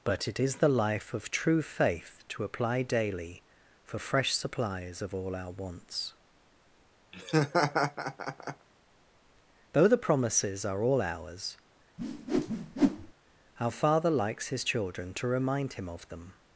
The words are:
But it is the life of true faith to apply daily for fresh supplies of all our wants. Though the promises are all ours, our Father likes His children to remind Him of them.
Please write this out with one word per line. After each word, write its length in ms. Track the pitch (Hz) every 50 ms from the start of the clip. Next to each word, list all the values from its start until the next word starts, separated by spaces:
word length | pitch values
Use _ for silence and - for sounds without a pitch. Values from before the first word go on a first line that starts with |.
| _
But 240 | - 98 - -
it 120 | 127 110 -
is 180 | 127 135 131
the 120 | - - 147
life 440 | 135 120 107 107 107 104 - - -
of 160 | 107 - -
true 320 | - - - 160 165 160
faith 600 | 147 - - - 151 110 87 80 - - - - - -
to 140 | - - 107
apply 380 | 95 - - 120 113 120 127
daily 640 | 127 127 131 117 110 104 95 87 85 85 90 - _ _ _ _ _ _ _ _ _
for 160 | - - 107
fresh 340 | - - - 135 127 - -
supplies 680 | - - 135 - - 120 101 95 90 90 90 90 -
of 120 | 104 90 -
all 220 | 95 92 95 92
our 160 | 92 92 90
wants. 640 | 92 98 95 92 85 90 - - - - - - - _ _ _ _ _ _ _ _ _ _ _ _ _ _ _ _ _ _ _ - - - - - 156 143 143 - 175 147 143 - 160 143 143 - - 147 135 - - - 135 139 - - - - - _ _ _ _ _ _ _ _ _ _ _ _ _ _ _ - _ _ _ _ _ _ -
Though 160 | 143 170 208
the 80 | 247
promises 680 | 233 - - 160 135 127 110 - - - 101 98 98 -
are 180 | 101 95 98 110
all 180 | 123 139 127
ours, 560 | 101 85 85 82 80 82 85 98 - - - - _ _ _ _ _ _ _ - - - - - - - 339 - - - 220 - - - - 269 302 - - - - - - _ _ _ _ _ _ - _ -
our 100 | 120 117
Father 400 | - - - 151 156 160 160 170
likes 380 | 160 127 101 107 113 - - -
His 160 | 131 120 -
children 500 | - - 120 101 90 90 - 90 90 95
to 120 | - -
remind 480 | 123 123 131 131 131 135 139 139 131 -
Him 140 | - 98 87
of 180 | 85 85 - _
them. 280 | 85 82 85 95 - _ _ _ _